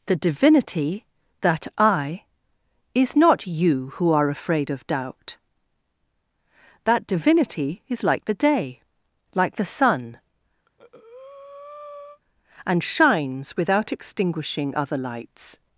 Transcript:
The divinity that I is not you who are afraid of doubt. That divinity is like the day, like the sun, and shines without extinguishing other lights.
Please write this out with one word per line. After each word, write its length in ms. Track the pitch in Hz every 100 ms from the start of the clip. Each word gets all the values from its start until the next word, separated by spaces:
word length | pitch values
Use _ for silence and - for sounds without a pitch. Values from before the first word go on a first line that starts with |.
| -
The 80 |
divinity 880 | 180 175 143 285 311 - 170 147 196 _ _ _ _
that 260 | 180 160 - -
I 480 | 214 175 143 175 _ _ _ _ _ _ _
is 220 | 247 262 285
not 300 | 339 - 185
you 440 | 160 175 131 131 -
who 160 | 175
are 180 | 151 147
afraid 400 | 143 - 160 143
of 160 | 135 -
doubt. 500 | 143 127 - - - _ _ _ _ _ _ _ _ _ _ _ _ _ _ -
That 200 | 233 -
divinity 760 | 180 285 330 285 - 139 180 _
is 160 | 247
like 220 | 180 135
the 100 | -
day, 460 | 208 294 277 135 120 _ _ _ _ _
like 220 | - 180 -
the 140 | 185
sun, 480 | - 262 143 120 117 _ _ _ _ _ _ - - 453 494 539 554 554 571 571 587 587 571 571 587 _ _ _ -
and 180 | - 175
shines 760 | - - 311 185 139 131 139 -
without 360 | 170 196 214
extinguishing 840 | - - - 180 156 147 - 143
other 240 | 147 139 143
lights. 600 | 127 117 - - - - _